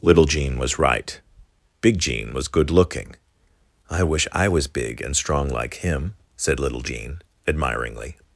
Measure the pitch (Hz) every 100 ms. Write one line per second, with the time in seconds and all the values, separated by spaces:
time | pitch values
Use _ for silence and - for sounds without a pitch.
0 | 85 82 76 76 69 62 64 - 71 57
1 | - - _ - - _ _ _ 113 101
2 | - 57 55 62 65 82 71 85 90 -
3 | - - _ _ _ _ _ _ _ 87
4 | 85 76 - - 98 85 69 67 57 58
5 | 64 69 - 73 69 60 60 - 90 71
6 | 82 - _ - - 71 67 62 62 60
7 | 58 78 _ _ - 76 67 57 58 55
8 | 64 - _